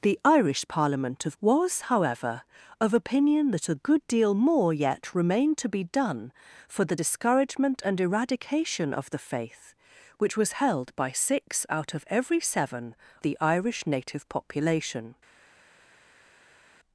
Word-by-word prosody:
The 205 -2 +2
Irish 280 - +5
Parliament 140 -3 -1
of 150 - -7
Was, 280 - +2
however, 125 - 0 0.4
of 225 0 +2
opinion 285 +4 +3
that 170 -7 -2
a 160 -5 -3
good 300 0 +2
deal 225 -4 +3
more 255 - +4
yet 150 +3 -2
remained 225 - +2
to 250 - -2
be 200 -3 -3
done 170 - -3 0.4
for 200 - -1
the 180 - -2
discouragement 255 - +1
and 195 -1 0
eradication 255 - -1
of - - -6
the - - -5
faith - - -9 0.4
which 210 -1 0
was 215 -2 0
held 225 - 0
by 130 -2 -2
six 275 - +1
out 155 +1 -3
of 155 -3 -7
every 260 +10 0
seven 120 - -2 0.2
the 150 -3 -3
Irish 175 +8 0
native 140 0 -4
population. 145 -6 -3
195 Hz, 140 wpm, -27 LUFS, -, 0.4 s, Irish